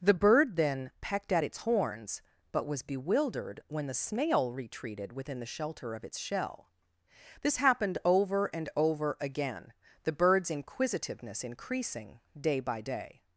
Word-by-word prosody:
The 200 +3 +7
bird 210 - +7
then 135 -5 +1
pecked 200 0 -3
at 170 -4 +4
its 145 - -3
horns, 120 - 0 0.3
but - - -1
was 145 -4 -2
bewildered 180 - -1
when 150 -2 -4
the 130 - -5
snail 215 - +2
retreated 115 -4 -8
within 135 0 -7
the 120 - -7
shelter 150 -4 -6
of 110 - -10
its - - -7
shell. - - -4 0.7
This 290 - +4
happened 240 -9 +4
over 195 +3 +4
and 160 -2 -4
over 150 -1 +2
again, 140 -4 -4 0.3
the 160 - +1
bird's 180 +2 +5
inquisitiveness 145 - -3
increasing 120 - -5 0.2
day 140 -2 +2
by 125 -3 -3
day. - - -7
150 Hz, 150 wpm, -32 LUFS, 130-200 Hz, 0.7 s, The